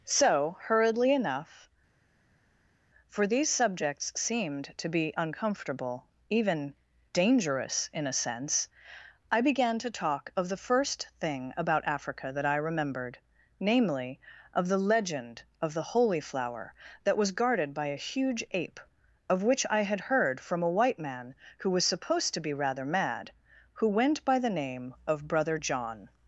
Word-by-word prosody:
So, 160 - +4
hurriedly 225 +3 +4
enough, 275 -3 -3 1.4
for 205 0 0
these 265 +8 +2
subjects 180 - +1
seemed 170 - -2
to 170 - -5
be 160 -3 0
uncomfortable, 150 - -4 0.2
even 185 -11 0 0.4
dangerous 180 - +3
in 150 -4 -3
a - - -5
sense, 125 +5 +1 0.6
I 225 0 +5
began 245 -5 +3
to 245 +1 -5
talk 155 -9 -3
of 185 -1 -1
the 195 - -3
first 255 +7 +1
thing 135 -6 -4
about 165 -3 +1
Africa 140 -2 -4
that 145 +1 -3
I 145 0 +3
remembered, 145 -5 -3 0.4
namely, 180 - +2 0.3
of 185 -1 +1
the 195 +1 +2
legend 180 - 0 0.2
of 165 -1 -2
the 160 -1 -4
Holy 230 -8 +3
Flower 125 -4 -6 0.3
that 200 - +3
was 210 -2 +3
guarded 235 - +1
by 150 0 -3
a 145 0 -5
huge 265 -4 -1
ape, - - -4 0.5
of 185 +2 +2
which 260 +2 +4
I 215 0 +4
had 205 -1 -1
heard 250 - +2
from 175 -1 -2
a 170 +1 +1
white 235 -2 +3
man 130 -3 -9 0.2
who 195 - -1
was 180 -1 +3
supposed 320 - +2
to 180 - -2
be 155 -2 -3
rather 135 -2 -2
mad, 190 +7 -1 0.4
who 225 - +1
went 245 +9 +2
by 260 -1 +4
the 245 -2 +1
name 130 -6 -5
of 150 -1 -2
Brother 160 -1 +1
John. 115 -9 -3
170 Hz, 155 wpm, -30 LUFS, 140-225 Hz, 1.4 s, I